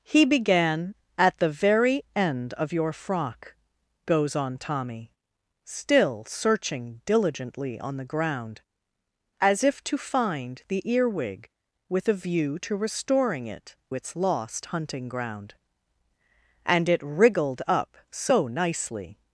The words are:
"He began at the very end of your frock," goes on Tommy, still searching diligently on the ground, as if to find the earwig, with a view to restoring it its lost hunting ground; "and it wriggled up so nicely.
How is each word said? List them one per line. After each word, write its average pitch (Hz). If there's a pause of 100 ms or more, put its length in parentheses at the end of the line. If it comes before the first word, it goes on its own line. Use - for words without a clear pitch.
"He 302
began 185 (220)
at 185
the 170
very 220 (120)
end 131
of 156
your 160
frock," 156 (500)
goes 151
on 131
Tommy, 123 (520)
still 147
searching 123
diligently 135
on 135
the 131
ground, 131 (800)
as 196
if 277
to 294
find 151
the 190
earwig, 190 (400)
with 185
a 220
view 175
to -
restoring 214
it 95 (180)
its -
lost 165
hunting 147
ground; 113 (1120)
"and 170
it 175
wriggled 147
up - (120)
so 185
nicely. 117 (140)